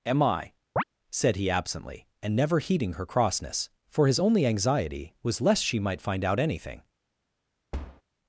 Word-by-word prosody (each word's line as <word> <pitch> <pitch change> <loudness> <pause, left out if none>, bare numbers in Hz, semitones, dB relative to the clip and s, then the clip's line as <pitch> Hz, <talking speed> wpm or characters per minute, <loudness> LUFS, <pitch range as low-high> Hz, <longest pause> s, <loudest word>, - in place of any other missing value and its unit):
"Am 130 +5 +3
I?" - - 0 0.6
said - - +2
he 95 -1 -1
absently, 90 -1 -4
and 105 +1 -2
never 150 +7 +3
heeding 145 - -1
her - - -6
crossness; - - 0 0.2
for 150 - +4
his 135 +2 +4
only 205 - +4
anxiety 105 - 0
was 115 -2 -2
lest 205 +1 +5
she 115 - +1
might 100 -3 -2
find 95 -1 -3
out 95 +1 +1
anything. - - -3
115 Hz, 150 wpm, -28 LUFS, 95-150 Hz, 0.6 s, lest